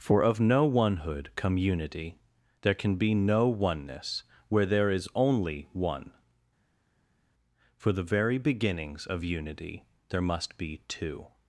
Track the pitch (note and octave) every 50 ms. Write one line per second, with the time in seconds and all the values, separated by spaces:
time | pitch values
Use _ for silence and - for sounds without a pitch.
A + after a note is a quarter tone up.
0 | - - G#2 G#2 - A2+ A2 A2 A2+ A2 B2 C#3 D3+ D3+ B2+ B2 A2 G#2 G2 E2+
1 | D#2 D#2+ D2+ C#2+ C#2+ - - - - F#2+ F#2 F#2 F#2 F#2+ F#2 E2 D#2 D2+ - E2
2 | D#2+ E2+ - _ _ _ _ _ _ _ _ _ - G#2+ G2 - - G#2 F#2+ F2+
3 | A2 G#2+ G#2+ G#2 G2 G#2 G#2+ A2 A#2+ B2+ A#2 G2+ G2+ F2+ E2 D2+ C#2+ C#2 C2 -
4 | - - - - - _ _ _ _ _ G#2+ G#2+ G2+ F#2 G#2 G#2 G#2 G2+ F#2+ F#2
5 | F2 - _ A#2+ C3 C#3 C3+ A2+ F#2 E2 D2 C#2+ D2 _ - F2+ F2+ E2+ C#2+ C2+
6 | - - _ _ _ _ _ _ _ _ _ _ _ _ _ _ _ _ _ _
7 | _ _ _ _ _ _ _ _ _ _ _ _ _ _ _ _ - A2 F#2+ F#2+
8 | F2+ E2 G#2 G#2 G#2+ A#2 B2+ C3 B2 D3 C3 G#2+ A2+ G#2 F2+ E2 D#2 D2 D2 D2+
9 | - - F#2 E2+ E2+ F2 E2+ D#2+ D#2 D2+ D2+ - E2+ E2 E2 F2+ _ _ _ _
10 | _ _ - F2+ F2+ F2 E2+ E2 - - - - F2 D#2 D#2 - _ - - -
11 | F2 D#2 C#2+ C#2+ - - _ _ _